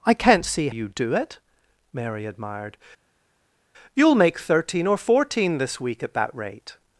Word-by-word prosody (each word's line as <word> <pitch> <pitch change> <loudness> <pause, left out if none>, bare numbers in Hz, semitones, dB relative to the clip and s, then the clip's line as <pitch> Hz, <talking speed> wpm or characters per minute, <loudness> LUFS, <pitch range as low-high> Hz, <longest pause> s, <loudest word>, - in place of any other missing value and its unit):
"I 230 - +6
can't 230 -5 +5
see 155 -4 -2
you 115 -3 -8
do 100 - -4
it," - - -3 0.5
Mary 110 -3 -7
admired. 105 -1 -11 1.2
"You'll 300 +2 +6
make 170 -2 +4
thirteen 170 +2 0
or 205 0 +2
fourteen 225 - +1
this 135 -2 -4
week 125 -3 -6
at - - -8
that - - -2
rate." - - -12
160 Hz, 155 wpm, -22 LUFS, -, 1.2 s, I